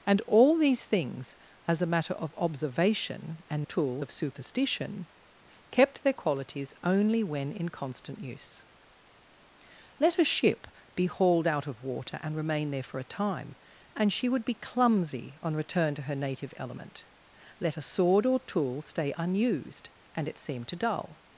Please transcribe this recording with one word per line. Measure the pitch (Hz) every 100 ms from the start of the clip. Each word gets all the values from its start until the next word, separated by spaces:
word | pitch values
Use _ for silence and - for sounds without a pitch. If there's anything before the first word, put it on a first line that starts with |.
And | - 202
all | - 214 269 330
these | 294 254
things, | - 190 131 123 131 - - - -
as | 165
a | 170
matter | 170 -
of | - 160 -
observation | 175 143 151 123 190 214 - - 156 160 -
and | 151
tool | 147 - 139 127
of | 147
superstition, | - 147 - - - 269 - - - 175 - - - - - -
kept | - - -
their | 277
qualities | 262 165 139 135 139 139 -
only | 175 190 214 226
when | 196 147 139
in | - 170
constant | - 135 127 - 135
use. | 131 117 - - - - - - _ - _ - - - - - - -
Let | 311 349
a |
ship | 311 - 214 - - - -
be | - 180
hauled | - 185 170 160
out | 147 143
of | 117
water | 131 123 131 -
and | 156 156
remain | 156 151 151
there | 139
for | 131 135
a |
time, | 131 - 208 147 - - - - - -
and | 208
she | - 247
would | 254 220
be |
clumsy | 233 - 247 247 214 160 135 127 135
on | 165 156
return | 151 180 160 147
to |
her | 135 139
native | 139 131 131 -
element. | 127 - - - - - - - - -
Let | 165 151
a |
sword | - - 175 196 247
or | 254
tool | - 170 135 131
stay | - - 143 156
unused, | 170 190 240 160 - - - _ -
and | - 143
it | -
seemed | - 127 120
to | 175
dull. | 233 180 - 156 _